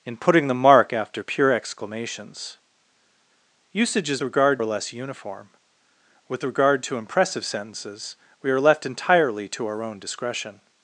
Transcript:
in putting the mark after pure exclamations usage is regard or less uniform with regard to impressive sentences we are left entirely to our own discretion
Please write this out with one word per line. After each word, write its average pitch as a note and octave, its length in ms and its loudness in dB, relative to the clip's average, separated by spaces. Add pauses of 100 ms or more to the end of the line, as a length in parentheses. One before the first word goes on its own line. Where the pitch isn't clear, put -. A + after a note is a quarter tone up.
in A#2 140 -12
putting E3 300 4
the C3 80 0
mark B2+ 380 6
after G#2+ 280 -4
pure C3+ 320 0
exclamations G#2+ 1040 -8 (1160)
usage G3 360 -2
is C3+ 140 -2
regard C3+ 400 2
or A2+ 60 -2
less G#2+ 280 -4
uniform G#2+ 560 -12 (800)
with C3 160 -6
regard C3+ 400 2
to C3+ 120 -6
impressive A#2 480 -2
sentences G#2+ 720 -10 (260)
we C#3 80 -4
are C3 120 0
left D3 260 4
entirely B2 600 2
to - 180 -6
our G#2+ 160 -6
own G#2+ 160 -10
discretion G#2+ 600 -8 (240)